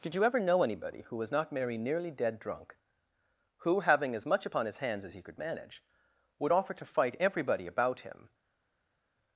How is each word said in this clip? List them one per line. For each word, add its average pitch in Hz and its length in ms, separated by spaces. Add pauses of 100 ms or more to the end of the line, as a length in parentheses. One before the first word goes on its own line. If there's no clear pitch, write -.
Did 160 140
you 190 80
ever 247 160
know 180 240
anybody 101 440
who - 80
was 113 160
not 156 200
merry 127 260
nearly 156 320
dead 117 300
drunk, 80 360 (800)
who, 185 240
having 143 340
as 107 100
much 180 220
upon 127 200
his 104 120
hands 107 260
as 95 100
he 92 80
could - 160
manage, - 460 (540)
would 147 160
offer 190 220
to 147 100
fight 127 340
everybody 127 480
about 123 340
him - 280 (1080)